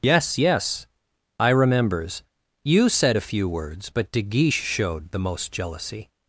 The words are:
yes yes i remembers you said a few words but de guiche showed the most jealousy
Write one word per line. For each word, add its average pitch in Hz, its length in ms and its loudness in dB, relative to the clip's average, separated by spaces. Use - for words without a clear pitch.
yes 151 340 2
yes 143 500 0
i 117 100 4
remembers 123 720 2
you 202 260 4
said 127 280 2
a 101 60 2
few 101 280 -2
words 82 400 -8
but - 240 -4
de 117 100 -2
guiche 120 320 2
showed 82 600 -4
the 98 80 -4
most 92 320 -4
jealousy 90 580 -10